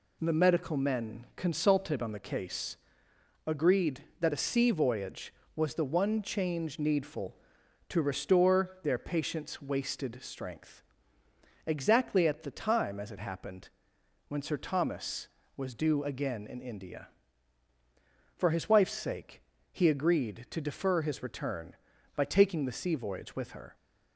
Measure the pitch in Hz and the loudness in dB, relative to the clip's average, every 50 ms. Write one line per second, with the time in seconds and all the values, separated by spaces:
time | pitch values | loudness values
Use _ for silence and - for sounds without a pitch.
0 | _ _ _ _ 160 165 156 156 175 185 175 170 - - 160 139 135 143 131 120 | _ _ _ _ -2 0 4 6 6 6 4 4 0 -2 -2 0 0 0 0 -2
1 | 117 110 107 110 113 - _ - - 180 165 - - 202 196 190 190 - 156 117 | -4 -6 -10 -12 -14 -16 _ -2 -2 -2 -2 2 4 4 4 4 2 -2 -4 -2
2 | 120 110 104 101 - - 147 113 95 87 - - - - - _ _ _ _ _ | -2 -4 -6 -8 -6 -4 -4 -4 -4 -6 -8 -8 -8 -10 -12 _ _ _ _ _
3 | _ _ _ _ _ _ _ _ _ 156 160 131 151 175 196 196 180 151 135 - | _ _ _ _ _ _ _ _ _ -6 -2 2 4 4 4 6 2 0 -2 -4
4 | - - _ _ 170 160 143 - - - - 240 240 247 202 156 151 127 117 104 | -14 -20 _ _ 0 0 0 0 -4 0 4 4 4 4 4 4 2 2 2 0
5 | 98 95 - - - - _ _ _ _ _ 156 156 147 - - 151 131 143 175 | -2 -4 -6 -10 -14 -14 _ _ _ _ _ -2 -2 0 0 -2 -2 0 2 0
6 | 196 208 220 220 196 - - 208 185 180 175 170 165 151 - - 147 151 151 147 | 2 2 0 -2 -2 -4 -2 -2 -2 0 -2 -2 -4 -4 -4 -2 0 2 2 0
7 | 135 - - 113 98 87 - _ _ _ _ _ _ _ _ _ _ _ - 180 | -2 -4 -8 -6 -8 -8 -8 _ _ _ _ _ _ _ _ _ _ _ 0 0
8 | 143 143 135 - - - 190 180 180 185 185 185 190 185 - - - 147 131 120 | 2 2 -2 -2 2 4 6 6 6 6 6 4 2 0 -8 -6 -2 -2 -2 -2
9 | - - 175 165 151 - - 160 147 - - - 143 135 139 139 - - - - | -2 -2 -2 -2 -2 -2 -6 -6 -8 -8 -12 -12 -6 -4 -4 -2 -2 -4 -6 -4
10 | 143 123 117 131 - - - - 107 92 87 - - - - - _ _ _ _ | -6 -6 -6 -8 -14 -14 -12 -10 -8 -10 -10 -12 -16 -20 -20 -20 _ _ _ _
11 | _ _ _ _ _ _ _ _ _ _ _ _ _ - 156 143 131 170 220 247 | _ _ _ _ _ _ _ _ _ _ _ _ _ -4 -2 0 4 4 4 4
12 | 254 - - 190 170 156 151 - - 143 - - - 214 226 233 151 104 101 101 | 4 2 2 4 4 4 2 0 -8 -12 -10 -6 -2 0 2 2 0 -2 -4 -6
13 | 104 104 110 92 101 107 95 - - 98 95 92 - - _ _ _ _ _ _ | -8 -8 -8 -8 -6 -6 -6 -8 -8 -10 -10 -12 -14 -18 _ _ _ _ _ _
14 | _ _ _ _ _ _ 143 147 139 - 151 135 - - 190 185 165 127 92 90 | _ _ _ _ _ _ -6 -6 -2 -2 -4 -4 -4 -2 0 0 0 0 -2 -6
15 | - - - - - _ _ _ _ _ _ - 135 131 120 - 160 156 151 143 | -8 -8 -10 -10 -12 _ _ _ _ _ _ -8 -6 -6 -4 0 2 2 2 2
16 | 135 147 139 123 143 135 123 107 104 - 123 127 127 127 110 95 95 90 90 82 | 0 -4 -4 -2 -2 -2 -2 -4 -6 -8 -10 -10 -8 -8 -8 -8 -8 -10 -10 -12
17 | 85 - _ _ _ _ _ _ _ _ _ _ _ _ _ _ _ _ _ _ | -12 -16 _ _ _ _ _ _ _ _ _ _ _ _ _ _ _ _ _ _
18 | _ _ _ _ _ _ _ _ 185 165 156 170 - - 220 214 185 - - - | _ _ _ _ _ _ _ _ 2 2 2 2 2 6 6 6 6 4 0 -6
19 | - 131 95 90 - - - - _ _ _ _ _ _ _ - 180 160 156 139 | -4 -4 -6 -6 -8 -14 -20 -20 _ _ _ _ _ _ _ 4 4 4 4 4
20 | 139 170 175 156 127 110 95 98 117 _ - 165 139 147 - - - 190 180 170 | 2 2 2 2 0 -2 -6 -10 -14 _ -8 -6 -6 -6 -8 -2 -2 0 0 0
21 | 147 156 135 - - 127 - - 151 127 98 85 82 82 - _ _ _ _ _ | 0 -2 -4 -4 -8 -10 -8 -6 -6 -4 -4 -6 -8 -12 -16 _ _ _ _ _
22 | _ _ _ - 143 - - 185 202 196 - 160 139 131 120 - - 180 165 131 | _ _ _ -2 -2 2 6 6 6 6 6 -2 -2 -2 -4 -4 -2 -2 -2 0
23 | 117 101 95 92 - - - 175 156 - - - - - - _ _ _ _ _ | -2 -4 -6 -6 -8 -8 -8 -8 -8 -8 -10 -14 -14 -16 -18 _ _ _ _ _
24 | _ _ _ | _ _ _